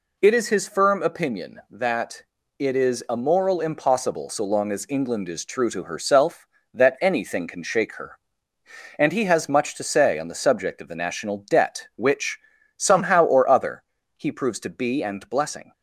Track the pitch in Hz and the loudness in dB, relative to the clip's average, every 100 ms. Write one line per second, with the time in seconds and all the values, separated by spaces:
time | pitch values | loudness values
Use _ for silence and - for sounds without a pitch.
0 | _ _ 196 233 - 208 - - 196 196 | _ _ 4 4 0 -2 -2 0 2 2
1 | 160 - 156 101 69 - _ 101 120 117 | -2 -2 -4 -4 -10 -16 _ -6 -2 -2
2 | 113 - _ _ _ _ 139 131 127 120 | -4 -10 _ _ _ _ -2 2 0 0
3 | - 117 131 185 190 180 160 156 139 127 | -4 -4 2 2 2 -2 -4 -2 0 2
4 | 110 80 71 - 98 104 104 98 - 139 | 0 -6 -10 -6 -2 0 0 -6 -4 -4
5 | 127 113 87 80 - - 117 101 82 80 | -2 -4 -6 -10 -8 -2 -2 -2 -8 -8
6 | - 139 160 - _ _ _ 107 127 - | 2 4 4 -4 _ _ _ 4 4 4
7 | 185 156 90 101 85 90 80 113 110 - | 0 0 -2 -6 -6 -10 -2 0 0 -6
8 | - - _ _ _ _ _ - - - | -16 -18 _ _ _ _ _ -20 -18 0
9 | 151 185 196 165 147 143 - - 139 156 | 0 2 2 0 2 0 0 -10 -2 2
10 | 131 78 82 82 147 113 92 - 80 82 | 2 2 -6 -2 0 0 -2 -8 -14 -6
11 | 87 - 107 101 101 156 98 - - - | -6 -6 -8 -8 0 2 2 -4 -16 -2
12 | 123 - - - _ _ _ _ - 185 | 0 0 -4 -10 _ _ _ _ 2 2
13 | - 180 165 131 131 135 73 64 _ _ | 4 4 6 4 6 4 2 -10 _ _
14 | _ _ 151 - 131 104 - - 123 139 | _ _ -8 -4 -4 -4 -10 -6 -4 -2
15 | 104 101 - 127 151 - - _ | -4 -8 -4 -4 -4 -8 -16 _